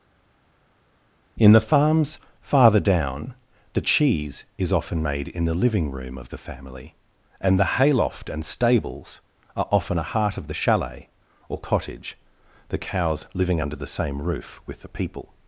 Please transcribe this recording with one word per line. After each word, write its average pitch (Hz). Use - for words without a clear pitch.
In 107
the 110
farms 151
farther 117
down 80
the -
cheese 78
is 87
often 82
made 71
in 85
the 82
living 92
room 64
of 62
the -
family, 65
and 95
the 92
hayloft 127
and 78
stables 87
are -
often 95
a 82
heart 107
of 76
the 76
chalet, 67
or -
cottage, -
the 92
cows 82
living 87
under 73
the 69
same 71
roof 76
with -
the -
people. -